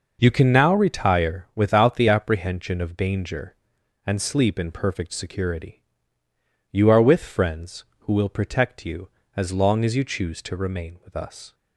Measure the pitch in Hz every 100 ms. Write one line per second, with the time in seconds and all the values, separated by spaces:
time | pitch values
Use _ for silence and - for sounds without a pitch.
0 | _ _ 123 - 131 127 151 202 202 -
1 | 98 90 82 92 - - 104 107 120 -
2 | 113 107 - 107 92 90 - 90 87 85
3 | 95 98 90 82 - _ _ _ _ _
4 | - 101 - 143 117 95 82 - 101 -
5 | - - 92 - 90 82 95 _ _ _
6 | _ _ _ _ _ _ _ 98 107 113
7 | 117 175 - - 90 80 85 - _ _
8 | - 104 101 - 101 - 123 - 82 80
9 | - _ _ - 92 95 98 110 113 120
10 | 131 - 87 82 - 90 95 92 82 85
11 | - 80 - - - _ _